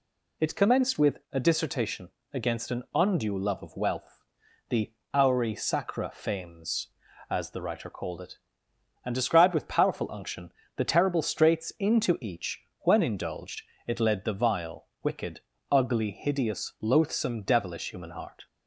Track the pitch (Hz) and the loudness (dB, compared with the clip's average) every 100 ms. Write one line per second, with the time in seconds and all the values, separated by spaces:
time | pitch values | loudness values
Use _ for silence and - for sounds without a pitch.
0 | _ _ _ _ 156 - 202 262 254 - | _ _ _ _ -2 2 4 4 2 4
1 | 147 - _ 135 127 160 151 135 113 - | 2 2 _ 0 2 2 -2 -2 -2 -4
2 | 90 _ _ 135 120 117 - 123 - - | -12 _ _ -4 -2 -4 -4 -6 -2 0
3 | 196 175 107 98 98 95 85 - 101 85 | 2 2 0 0 -2 -2 -8 -2 -2 -2
4 | _ _ _ _ _ _ _ 117 107 _ | _ _ _ _ _ _ _ -2 -2 _
5 | _ 143 135 127 113 107 - 147 - - | _ 2 4 4 0 -2 -2 -4 -4 -6
6 | 92 - - 98 87 82 80 - - _ | -6 -4 -4 -4 -6 -14 -8 -8 -8 _
7 | _ - - 92 87 92 87 82 87 - | _ -20 -4 -4 -2 -6 -6 -6 -10 -8
8 | 92 87 90 - _ _ _ _ _ _ | -8 -6 -12 -16 _ _ _ _ _ _
9 | 127 120 123 165 180 170 - - 196 - | -6 -4 4 6 6 2 -2 2 2 0
10 | - 104 90 - 87 _ _ - 127 165 | -8 -8 -10 -10 -12 _ _ -4 2 4
11 | 190 170 - - 160 165 - - 202 233 | 4 0 -2 4 4 4 -4 -4 2 2
12 | 208 - 107 85 - - _ _ 170 214 | 2 0 -2 -8 -10 -10 _ _ 2 4
13 | 147 101 87 80 87 - _ _ - 117 | 2 -2 -4 -6 -10 -14 _ _ -6 0
14 | 110 104 113 98 117 92 82 85 _ _ | 2 2 -2 0 0 0 -4 -10 _ _
15 | 147 - 92 80 _ _ _ 139 123 117 | -6 -4 -8 -8 _ _ _ 2 2 0
16 | 107 95 143 139 113 101 - _ 110 143 | -2 -2 -4 0 -2 -2 -8 _ 2 4
17 | 156 - 131 117 101 120 95 85 - 92 | 2 -2 -4 -4 2 2 2 -8 -8 -10
18 | 85 85 82 - - _ | -10 -10 -12 -14 -20 _